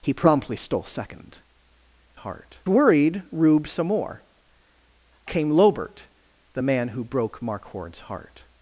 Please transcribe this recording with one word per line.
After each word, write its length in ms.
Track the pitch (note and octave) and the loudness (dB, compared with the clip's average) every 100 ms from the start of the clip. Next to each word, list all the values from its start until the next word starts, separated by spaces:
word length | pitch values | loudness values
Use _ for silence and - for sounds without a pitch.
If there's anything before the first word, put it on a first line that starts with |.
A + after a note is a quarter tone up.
He 120 | - | -4
promptly 420 | B2+ E3 D3 - | 2 2 2 -2
stole 280 | A2 - C#3 | -10 -4 -6
second, 560 | - - G#2+ - - - _ _ _ _ _ _ _ | -6 -12 -12 -16 -20 -20 _ _ _ _ _ _ _
heart 440 | - G2+ - - - - | -16 -14 -14 -18 -10 2
worried 560 | G#3 C#4+ D#3 D3+ F#3+ - | 4 6 6 4 0 -10
"Rube" 360 | D#3+ D#3+ D3+ D3+ | 2 4 4 0
some 200 | - E3+ | -6 -4
more. 360 | G#3 A2+ - _ _ _ _ _ _ _ _ _ _ - | -4 -6 -12 _ _ _ _ _ _ _ _ _ _ -8
Came 240 | F3 D3+ | -4 0
Lobert, 580 | D3+ G#3 - F2+ - - _ _ _ _ | 4 4 2 -10 -14 -20 _ _ _ _
the 80 | - | -4
man 300 | C3 C3 A#2+ | -2 -2 -2
who 140 | A#2+ | -8
broke 380 | A2+ C3+ A2+ - | -6 -4 -4 -6
Marquard's 580 | A#2 G2+ - G2 E2+ E2 | -8 -8 -10 -12 -12 -16
heart. 440 | - G2+ - - - _ | -12 -14 -14 -20 -20 _